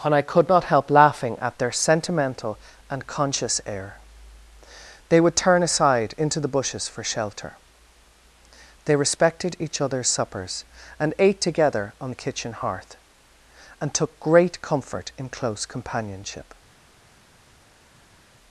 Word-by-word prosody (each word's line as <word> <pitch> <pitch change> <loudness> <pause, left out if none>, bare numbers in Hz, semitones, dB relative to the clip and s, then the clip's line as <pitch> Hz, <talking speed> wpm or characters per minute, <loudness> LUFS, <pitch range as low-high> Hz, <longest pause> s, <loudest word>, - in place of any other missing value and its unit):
And 150 -1 +3
I 145 - +5
could 170 +5 +2
not 180 -1 +5
help 145 -6 +2
laughing 145 -5 +5
at 120 -1 -5
their 125 -2 -1
sentimental 145 - 0 0.3
and 135 -2 -8
conscious 140 -2 -1
air, 100 -1 -11 1.1
they 165 - +8
would 170 0 +4
turn 180 -2 +5
aside 140 -10 +2
into 155 0 -1
the 145 - -2
bushes 135 -2 -2
for - - -13
shelter. - - -6 1.3
They 150 - +4
respected 165 +5 +1
each 160 -3 -5
other's 135 -3 -2
suppers, 95 -8 -2 0.3
and 155 0 -1
ate 195 0 +4
together 150 - 0
on 130 -2 -9
the 125 - -9
kitchen - - -7
hearth, - - -8 0.8
and - - -6
took - - -1
great 170 +3 +4
comfort 120 - -5
in 135 -2 -11
close 120 -4 -5
companionship. 105 -5 -9
145 Hz, 130 wpm, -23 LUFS, 125-165 Hz, 1.3 s, they